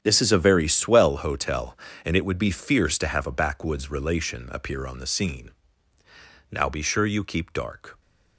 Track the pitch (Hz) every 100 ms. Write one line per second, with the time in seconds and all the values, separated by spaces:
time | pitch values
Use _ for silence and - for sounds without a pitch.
0 | 107 107 110 104 95 90 78 - - 117
1 | 82 67 78 69 - 64 58 - - -
2 | - 90 95 90 104 87 - 139 78 -
3 | 76 71 71 67 76 - 80 71 69 71
4 | 73 85 - 60 62 - - 67 65 64
5 | 65 - 95 65 58 _ _ _ _ _
6 | _ - - - _ 76 69 76 76 -
7 | 107 104 95 85 82 - 58 - - -
8 | _ _ _